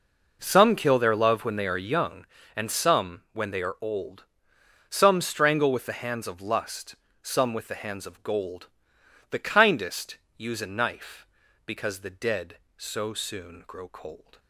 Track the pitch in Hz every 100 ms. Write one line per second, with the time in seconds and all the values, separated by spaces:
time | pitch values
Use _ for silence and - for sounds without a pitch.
0 | _ _ _ _ - 185 226 208 147 127
1 | 117 107 113 113 120 104 98 92 98 160
2 | 104 92 - - - - 110 - 170 147
3 | 92 85 _ - 107 92 90 - 110 104
4 | 82 95 _ _ _ _ _ _ _ -
5 | 196 185 - - 147 151 143 123 - 104
6 | 120 117 104 87 98 113 - - - -
7 | _ _ - - 123 113 - 98 107 98
8 | 92 87 - 104 92 90 - _ _ _
9 | _ _ _ 131 - 208 220 139 87 -
10 | - - _ - 113 110 101 101 117 -
11 | - - _ _ _ _ - 110 110 95
12 | 98 92 117 104 87 - _ _ - 113
13 | 107 107 - 101 87 82 - 92 92 -
14 | 80 78 _ _